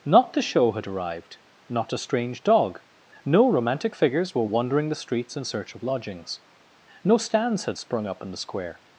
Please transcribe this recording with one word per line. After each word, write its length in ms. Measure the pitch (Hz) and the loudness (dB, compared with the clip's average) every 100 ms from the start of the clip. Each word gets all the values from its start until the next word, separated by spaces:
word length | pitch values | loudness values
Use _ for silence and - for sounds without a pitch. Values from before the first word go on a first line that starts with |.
Not 300 | 143 202 262 | 8 6 6
the 80 | 294 | -2
show 300 | - 165 120 | 2 4 4
had 160 | 107 98 | 2 -6
arrived, 500 | 95 87 85 - - _ _ - | -6 -6 -8 -12 -20 _ _ -6
not 240 | 117 110 | -6 -4
a 40 | 123 | -6
strange 460 | - 123 120 120 | -2 -2 -2 -4
dog, 380 | - 220 101 - _ _ _ - | 2 4 2 -6 _ _ _ -10
no 260 | 139 175 254 | 2 4 6
romantic 460 | 151 117 147 - | 4 2 -2 -4
figures 400 | - 147 143 185 | 0 2 2 -2
were 120 | 127 | -2
wandering 460 | 110 110 123 143 151 | 0 0 2 0 0
the 60 | |
streets 420 | 151 - 120 120 143 | -6 -4 -4 -4 -8
in 80 | |
search 300 | 127 107 95 | -6 -8 -8
of 80 | 104 | -10
lodgings, 580 | 117 131 110 90 82 - _ _ _ _ _ - | -6 -6 -6 -12 -12 -14 _ _ _ _ _ -4
no 140 | 175 226 | 2 2
stands 480 | - 220 240 214 | 2 0 0 -2
had 140 | - 98 | -4 -6
sprung 300 | - 117 104 | -4 -4 -4
up 160 | 90 | -6
in 80 | 98 | -10
the 60 | 90 | -10
square. 440 | - 104 87 80 _ | -8 -6 -8 -12 _